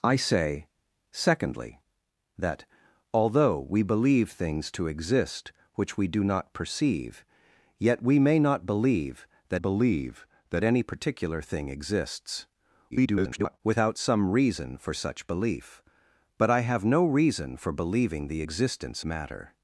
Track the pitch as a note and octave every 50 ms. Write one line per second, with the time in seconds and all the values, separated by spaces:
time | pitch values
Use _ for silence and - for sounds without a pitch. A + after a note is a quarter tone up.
0 | - A#2 C3+ C3 - - B2+ F2+ D#2+ D2+ D2 D2 - _ _ _ _ _ _ _
1 | _ _ - - - F3+ E3 - - D2 B1 A#1 A#1+ A1+ - _ _ _ _ _
2 | _ _ _ _ _ _ _ - F2+ E2+ D2+ - - _ _ _ _ _ _ _
3 | _ _ - A2 A2 A2+ G#2+ D3 D3+ A#2+ E2+ C#2+ C2+ C2+ F2+ G#2+ G#2+ F#2 A2 G#2+
4 | A#2+ C#3 C#3 B2 G#2+ - - - F2+ D#2+ D2+ D#2 D2+ - - - F2 D#2+ D2+ D#2
5 | D#2+ E2+ B2 C3 F2+ - - - _ - _ _ _ _ _ - G2+ - - -
6 | G2+ F2 E2 G#2 G2 G2 G2 F#2 - _ _ - F2 - - - D3+ C#3+ G2+ D2
7 | B1 A1+ - - _ _ _ _ _ _ _ _ _ _ _ _ G2+ A2+ A#2+ -
8 | A#2 B2 C#3 D3 C#3 C#3+ D#3 D#3+ D3 C#3+ C#3+ - F2+ F2+ G#2 G#2 A2+ C3+ A#2+ F2
9 | D2 C2+ B1 - - _ _ _ _ _ F#2 F2+ F2+ G2 F#2+ G#2 B2 B2 F#2+ D2
10 | C2 B1 A#1 - - _ _ _ _ _ - F2 G#2 A2+ A#2+ B2+ A2+ - - -
11 | - D#3 C3+ - - E2 D#2+ D#2+ D2+ - - D#2 D2 C#2 C#2 C#2+ D2 E2+ G#2 G2
12 | D2+ - - - _ - - - - _ _ _ _ _ _ _ _ _ - B2+
13 | C3 B2 G#2 G2 F#2+ - - - G2+ - _ _ _ A2 A2 A2+ A2 A2 A2 -
14 | - - A#2+ G#2 G2+ F#2 G2 B2+ C#3 B2 F2+ - D2 B1 C2 - - - D2+ -
15 | - D2 - - - - E2+ F2 A2 A#2 E2+ A#1+ - - - - _ _ _ _
16 | _ _ _ _ _ _ _ _ A2+ G#2+ A#2+ B2 A#2+ A#2+ B2 A2 F#2+ A2+ C3 E3
17 | F3+ E3 C3+ C#3+ D#3+ D3+ - - D#2 C2 B1+ - - F2+ D2+ E2+ E2+ E2+ G2 B2
18 | B2 G2 D#2+ D2+ D2 C#2 D#2+ D#2 D#2 D#2 D#2 F2 B2+ B2+ - - - B1+ A#1 -
19 | - D#2+ E2 D#2+ D2+ B1 B1 G1+ G1+ - _ _